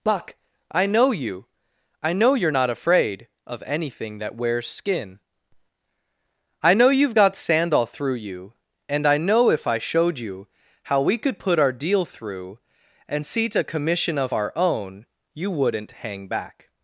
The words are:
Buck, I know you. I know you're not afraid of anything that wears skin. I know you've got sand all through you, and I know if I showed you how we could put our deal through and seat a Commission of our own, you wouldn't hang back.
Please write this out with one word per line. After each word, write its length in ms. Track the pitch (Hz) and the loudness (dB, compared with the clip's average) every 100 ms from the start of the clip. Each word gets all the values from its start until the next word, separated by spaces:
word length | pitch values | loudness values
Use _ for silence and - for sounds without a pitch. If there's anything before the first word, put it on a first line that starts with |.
Buck, 320 | 226 196 - - _ _ _ | 0 -2 -6 -20 _ _ _
I 160 | 170 196 | -2 2
know 240 | 214 269 | 4 2
you. 340 | 196 117 92 - _ _ _ _ _ | 2 -4 -6 -14 _ _ _ _ _
I 120 | 160 | -4
know 200 | 185 233 | 2 2
you're 180 | 277 170 | 4 2
not 200 | 143 127 | 2 0
afraid 580 | 117 - 180 120 98 117 _ | 0 2 2 2 -4 -12 _
of 180 | - 117 | -12 -12
anything 540 | - 151 156 - 110 107 | -6 -4 -4 -8 -10 -6
that 160 | 104 | -8
wears 340 | 117 120 120 117 | -4 -2 -2 -4
skin. 500 | - 196 175 98 92 _ _ _ _ _ _ _ _ _ _ _ _ _ _ | -6 -2 -4 -4 -16 _ _ _ _ _ _ _ _ _ _ _ _ _ _
I 100 | 160 | 2
know 160 | 208 254 | 6 6
you've 260 | 269 277 | 4 2
got 220 | 214 196 | 4 4
sand 380 | - - 160 170 | 2 0 2 4
all 140 | 147 117 | 2 0
through 280 | - 143 | -2 -2
you, 380 | 123 104 90 95 _ _ _ - | -2 -6 -10 -12 _ _ _ -6
and 180 | 147 147 | 0 2
I 100 | 147 | 2
know 320 | 175 220 247 | 2 4 4
if 180 | 156 - | 2 0
I 120 | 117 | -2
showed 400 | - 165 175 143 | 0 0 0 -2
you 280 | 110 95 104 _ _ _ | -8 -10 -14 _ _ _
how 160 | - 139 | 0 2
we 160 | 139 226 | 2 2
could 220 | 277 208 | -2 -2
put 200 | 190 165 | 0 2
our 140 | 139 | 2
deal 320 | 123 156 196 | 0 -2 0
through 540 | 175 - 110 95 92 113 _ _ _ _ - | -2 -8 -10 -8 -10 -16 _ _ _ _ -8
and 160 | 147 | -6
seat 300 | 151 226 226 | -2 -2 0
a 80 | 214 | -2
Commission 560 | 156 160 151 170 - 151 | -2 -4 -2 -2 -2 -2
of 160 | 131 | -2
our 200 | 113 104 156 | -2 -2 0
own, 500 | 180 127 98 95 113 _ _ | 0 0 -6 -12 -20 _ _
you 180 | 147 196 | -8 -6
wouldn't 420 | 165 127 107 104 | 0 0 -2 -10
hang 340 | - 113 98 95 | -12 -10 -10 -6
back. 440 | 110 95 _ _ _ | -8 -8 _ _ _